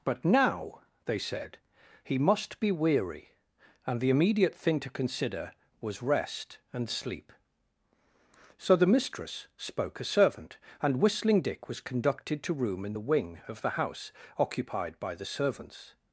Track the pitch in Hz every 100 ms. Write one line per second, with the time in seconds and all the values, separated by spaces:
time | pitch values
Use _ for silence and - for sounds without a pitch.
0 | - 123 160 254 247 175 156 - _ _
1 | - 107 - - - - _ _ - -
2 | - 131 151 202 - - 214 170 160 139
3 | 92 76 - _ _ _ - _ - 120
4 | 127 135 185 214 175 - - 151 131 -
5 | 127 - 123 92 85 _ _ _ 110 101
6 | 120 135 - - - - _ 123 117 -
7 | 131 90 - - _ _ _ _ _ _
8 | _ _ _ _ - _ - 185 180 254
9 | - - 82 - - _ - - 90 -
10 | 120 - 185 - - - - - 147 127
11 | 208 - 220 208 127 - - 117 - 127
12 | 139 123 - 151 - 151 117 92 101 107
13 | 113 151 85 85 - 113 123 - 147 -
14 | - - - - 143 - 123 104 87 -
15 | 98 85 98 - 143 - - - - _
16 | _